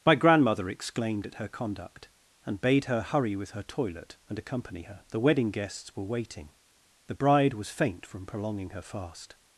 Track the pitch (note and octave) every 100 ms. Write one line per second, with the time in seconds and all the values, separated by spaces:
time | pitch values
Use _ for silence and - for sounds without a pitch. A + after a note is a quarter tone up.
0 | - D3 E3 D#3+ B2 G#2 F#2 A2 - -
1 | A2+ G#2+ G2 - G#2+ - A2+ F#2 F2 -
2 | - _ _ _ - G2+ B2+ C#3 C3+ A#2
3 | G#2 D3+ A#2 G2 G2+ A2 - - A2 E2
4 | - - _ G#2 - B2 - F2 E2 F#2+
5 | _ A2+ C3 C#3+ A2 G2+ G2+ - - -
6 | G2 A#2+ A2+ - D2 _ _ _ _ _
7 | - G#2+ C#3 C#3+ C#3 G#2+ G2+ - C#3+ F2
8 | - F#2+ F#2+ G#2+ G#2+ G#2 F#2 F#2 - G#2
9 | F2 - - - _